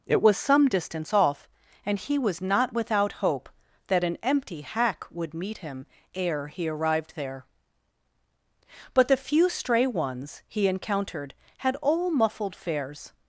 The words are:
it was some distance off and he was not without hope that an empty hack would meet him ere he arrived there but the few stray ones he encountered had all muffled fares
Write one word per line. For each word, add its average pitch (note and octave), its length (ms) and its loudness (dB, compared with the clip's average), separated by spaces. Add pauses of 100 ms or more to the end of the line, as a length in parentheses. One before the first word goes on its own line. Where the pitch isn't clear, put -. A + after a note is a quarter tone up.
it D3+ 160 2
was G3+ 160 6
some C#4+ 300 4
distance E3 460 -2
off F#3+ 340 2 (380)
and G#3 140 -2
he C#4+ 180 -2
was A3+ 240 -2
not G3 320 0
without G#3 480 -2
hope F#3 300 0 (380)
that F3+ 160 2
an F3 180 -2
empty B3+ 400 -2
hack A3 480 -2
would E3 240 -6
meet F#3+ 240 -6
him C3+ 280 -10 (280)
ere D#3+ 340 -2
he D#3+ 200 -4
arrived D#3 480 -2
there C3+ 280 -6 (1500)
but B3+ 140 6
the C#4 80 6
few E4 340 2
stray B3 360 0
ones C#3 600 -4
he G3+ 200 0
encountered F#3 680 -4 (240)
had C4 180 0
all E4+ 340 0
muffled A3 460 0
fares D3 560 -6 (160)